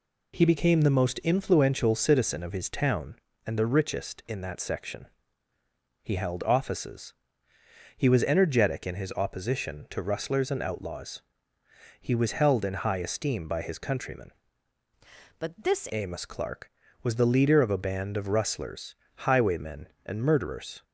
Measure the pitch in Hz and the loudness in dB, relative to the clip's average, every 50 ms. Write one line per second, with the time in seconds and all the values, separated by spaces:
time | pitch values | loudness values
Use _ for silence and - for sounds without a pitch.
0 | _ _ _ _ _ _ - - 170 160 165 - - 170 170 160 151 147 139 131 | _ _ _ _ _ _ 2 2 4 4 4 4 4 4 4 6 6 6 6 6
1 | 127 123 - - - 160 170 196 - - 185 156 135 135 131 - - 113 110 - | 4 2 0 -2 0 0 0 0 2 4 6 6 6 4 2 2 2 2 2 2
2 | - - 147 135 113 - - 80 87 85 98 92 87 - - - 147 139 113 82 | 4 4 4 4 4 0 -4 -6 -6 -6 -6 -6 -6 -6 -4 -2 0 0 0 -2
3 | 73 - - _ _ _ _ _ _ - 113 110 110 117 127 156 151 - - 69 | -4 -8 -14 _ _ _ _ _ _ -4 -2 0 0 2 2 2 2 2 -4 -6
4 | - - - - _ - 110 98 92 92 87 - - - 87 - - - - 57 | -6 -8 -16 -16 _ -10 -8 -6 -6 -8 -8 -8 -4 -6 -6 -6 -6 -12 -14 -14
5 | - _ _ _ _ _ _ _ _ _ _ _ _ _ _ _ _ _ _ _ | -14 _ _ _ _ _ _ _ _ _ _ _ _ _ _ _ _ _ _ _
6 | _ - 104 92 101 90 87 90 - - 120 135 - - 95 - - - 53 - | _ -4 -2 -2 -2 -4 -4 -2 2 2 2 2 2 -2 -6 -6 -6 -12 -14 -14
7 | - - _ _ _ _ _ _ _ _ _ _ _ _ _ - - - _ _ | -18 -20 _ _ _ _ _ _ _ _ _ _ _ _ _ -20 -20 -20 _ _
8 | 135 127 127 123 117 - 147 185 190 160 131 120 107 90 78 - - 90 87 98 | 4 6 6 6 4 4 4 4 4 4 4 4 4 4 2 -4 -6 -6 -6 -4
9 | 98 92 - 98 98 - - 95 92 110 131 - - - 73 73 - _ - - | -6 -6 -2 -4 -4 -4 -4 -6 -2 -2 -2 -2 -4 -8 -10 -10 -14 _ -6 -6
10 | 87 95 101 - - - 135 135 135 - 139 123 67 90 90 82 - 82 78 69 | -2 -2 -4 -4 -2 -2 0 0 0 0 -2 -4 -2 -4 -4 -6 -6 -8 -8 -8
11 | 65 - - - _ _ _ _ _ _ _ _ _ _ _ - - - - _ | -10 -12 -14 -16 _ _ _ _ _ _ _ _ _ _ _ -20 -20 -20 -20 _
12 | - - 123 117 117 107 - - 151 147 135 113 98 98 95 92 - 110 98 92 | -2 -2 0 2 2 0 2 2 4 4 4 2 0 -2 -4 -2 -2 -2 -2 -2
13 | 87 - - - - 147 127 95 80 78 85 82 85 82 80 - - - 135 127 | -4 -6 -6 -4 -4 -4 -4 -4 -4 -4 -4 -4 -4 -6 -8 -8 -6 -4 -4 -4
14 | - - 65 - - - _ _ _ _ _ _ _ _ _ _ _ _ _ _ | -6 -10 -12 -14 -16 -18 _ _ _ _ _ _ _ _ _ _ _ _ _ _
15 | _ - - - - - _ _ 160 165 165 - 214 349 392 - - - - 107 | _ -20 -20 -20 -20 -20 _ _ -10 -10 -10 -6 -2 -2 -2 -2 -2 -6 -4 -4
16 | 101 90 87 - - _ - - - - - _ - _ _ _ _ _ _ _ | -4 -4 -6 -8 -10 _ -6 -6 -6 -6 -6 _ -14 _ _ _ _ _ _ _
17 | - 123 113 117 123 120 123 131 139 139 156 151 127 104 101 92 95 95 95 95 | -4 -4 0 2 2 4 6 4 6 6 6 6 6 4 0 0 0 -4 -2 -2
18 | 98 101 101 101 98 98 101 110 104 - - - 71 57 - - - - - _ | -4 -2 -4 -4 -2 2 0 0 0 0 -6 -6 -8 -10 -10 -12 -16 -18 -20 _
19 | _ _ _ - - 139 131 131 117 101 87 80 78 78 76 73 - - _ _ | _ _ _ -6 0 2 4 4 4 2 0 -2 -4 -10 -10 -12 -14 -18 _ _
20 | _ - 98 107 120 147 160 131 92 67 64 58 - - - - _ _ | _ -8 -6 -2 2 2 2 2 0 -4 -8 -8 -10 -14 -16 -18 _ _